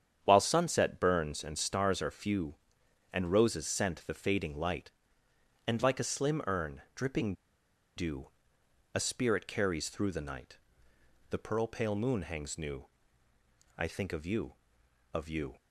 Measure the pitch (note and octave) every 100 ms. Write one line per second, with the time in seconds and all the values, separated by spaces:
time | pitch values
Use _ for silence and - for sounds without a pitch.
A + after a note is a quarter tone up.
0 | _ _ - G2+ - E3 E3+ - F2+ -
1 | F#2 F2+ D2+ D2 D2 D2+ - G2 G2 F2+
2 | C#2+ - G#2 G2+ D2+ - _ _ _ _
3 | _ F#2 F2 G2+ A#2 D#2+ - - G2+ E2+
4 | - - G2+ G2 E2 C#2+ E2+ D#2 - _
5 | _ _ _ _ _ _ - A#2 B2+ C3
6 | A#2+ - C#3+ D#3 - F#2+ D2+ C#2+ - -
7 | C3+ E3 A2+ F#2 _ _ _ _ _ -
8 | E2+ C#2 C2 _ _ _ _ _ _ -
9 | - - B2 G2 - - G2 E2 - -
10 | G2+ E2 C#2+ C2 B1+ - _ _ - _
11 | - _ - - - A2 A2+ - A2 G#2
12 | B2 A#2 D#2+ D#2+ D2+ - D2+ C2+ - _
13 | _ _ _ _ _ _ _ - E2+ -
14 | G2 E2 D#2+ G#2+ C#2 - _ _ _ _
15 | _ E2 D2+ D#2+ C#2 - _